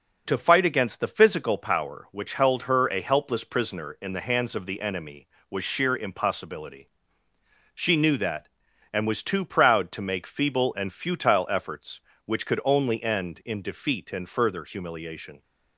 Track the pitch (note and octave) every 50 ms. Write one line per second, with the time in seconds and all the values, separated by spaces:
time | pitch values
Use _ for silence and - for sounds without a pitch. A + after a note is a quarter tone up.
0 | _ _ _ _ _ - C#3 A#2+ - - E3+ F#3 F3 E3+ C3+ C#3 B2+ A2 - -
1 | - A2+ - - A3 G#3+ - - - A#2+ G#2 F#2+ - - F#2 D#2+ D2 C#2+ C#2 -
2 | - - - G2 G2+ - - - C3+ C3+ C3 A#2+ - C3 C3 B2+ B2+ - F#2+ F#2+
3 | F2+ - C3+ C#3+ - - B2 A2 - _ - B2+ A2+ - - E2+ D#2 C#2+ D2+ _
4 | G2+ F#2+ F#2 F2+ F2 A#2+ B2 B2 B2 A#2 - G#2+ F2+ F#2 F#2+ - - G#2 F#2+ F2
5 | D#2 D2+ C#2+ D2 - _ _ _ _ _ F#2 F#2+ - - - - C3+ C3 B2+ -
6 | G#2+ G2 F2+ - - G2+ F#2 - - E2 E2+ D#2 D2+ C#2+ C#2 C2+ C2+ _ _ _
7 | _ _ _ _ _ _ _ _ _ _ _ _ _ _ _ - - - F3 D3+
8 | D3+ D#3+ C#3+ A2 G2+ F2 D#2 D2+ _ _ _ _ _ _ _ _ _ _ - G#2+
9 | G#2+ A2 A2 - - - - G3 F#3 - - D#3+ D3 B2+ A#2 G#2 F#2 E2+ - -
10 | G2+ F#2+ F#2+ F#2 - - - - C#3+ D3 B2+ B2+ B2+ B2+ - G2+ G2 F#2+ - -
11 | - F3 F3+ - - B2+ G#2+ F#2+ F2+ - G2+ F#2 - - D2+ - - - - -
12 | _ _ _ _ _ - A2 A2 - - A#2 G#2 - C3+ C#3 C#3+ C#3 B2 A2+ -
13 | - A2+ A2 G2 F#2 F2 E2 - - - A2 G2+ F2+ G2+ F2 - - D3+ C3 F#2+
14 | - - - F#2 F2+ - - - A#2+ A2 F2+ E2+ D2 - - G2+ F2+ E2+ E2 E2
15 | E2 E2 D#2+ D#2+ - - D2 C2+ _ _ _ _ _ _ _